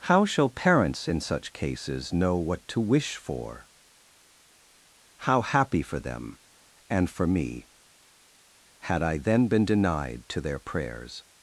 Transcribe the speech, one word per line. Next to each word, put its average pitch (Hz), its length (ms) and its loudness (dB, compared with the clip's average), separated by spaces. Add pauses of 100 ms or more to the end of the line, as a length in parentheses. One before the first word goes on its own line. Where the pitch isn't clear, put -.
how 185 200 6
shall 151 240 2
parents 123 580 2
in 85 120 0
such - 340 -4
cases 65 580 -6
know 90 240 2
what 87 320 -4
to - 140 -2
wish 123 360 0
for! 60 520 -10 (1500)
How 131 240 2
happy - 420 2
for 73 160 -6
them, 60 400 -10 (500)
and 92 180 2
for - 200 -2
me, 65 400 -2 (1120)
had 82 220 -2
I 80 160 0
then 113 300 2
been 110 180 4
denied 80 640 0
to - 100 -6
their 71 200 -6
prayers! 60 640 -8 (200)